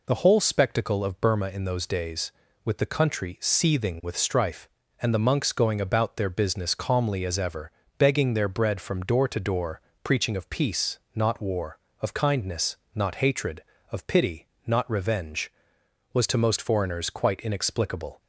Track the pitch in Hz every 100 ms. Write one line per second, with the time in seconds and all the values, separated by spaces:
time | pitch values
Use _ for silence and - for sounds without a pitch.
0 | - 123 180 214 - - 135 - - 101
1 | 98 92 117 110 98 98 95 90 - 92
2 | 82 82 - _ _ _ - 104 107 -
3 | 156 - 90 - - - 165 147 104 82
4 | 87 - - 131 95 - - _ _ _
5 | 120 110 113 139 - - 113 107 95 113
6 | 113 - 98 92 98 92 87 - - 123
7 | 117 95 92 90 92 82 78 _ _ _
8 | 139 143 131 110 101 95 110 101 - 95
9 | 92 123 135 110 98 92 85 80 _ _
10 | - 131 - 98 - - 135 - - -
11 | _ - 110 - 101 90 80 - _ _
12 | 107 - 143 139 92 85 - - _ 104
13 | 98 - 139 - 87 78 - _ _ 104
14 | - 185 113 82 _ _ - 113 - 107
15 | 95 104 80 78 - _ _ _ _ _
16 | _ 127 - 123 113 104 - 107 95 87
17 | - - 113 98 113 101 - - 101 90
18 | 76 -